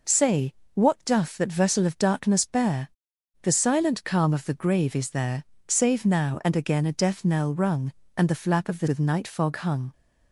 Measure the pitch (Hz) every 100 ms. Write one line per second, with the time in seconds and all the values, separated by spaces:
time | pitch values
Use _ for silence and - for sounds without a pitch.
0 | - - 277 165 135 - - - 254 320
1 | - 240 160 - 180 165 190 - 180 -
2 | 196 196 208 196 - 247 240 135 131 _
3 | _ _ _ _ 185 - 240 294 330 247
4 | - 185 156 151 - 143 175 190 143 139
5 | 131 139 127 127 - - - - 240 247
6 | 202 175 147 131 175 160 151 151 156 156
7 | 185 190 175 156 147 147 190 151 135 -
8 | - - 175 165 175 170 175 170 156 143
9 | 147 160 196 - 156 151 175 139 127 _
10 | _ _ _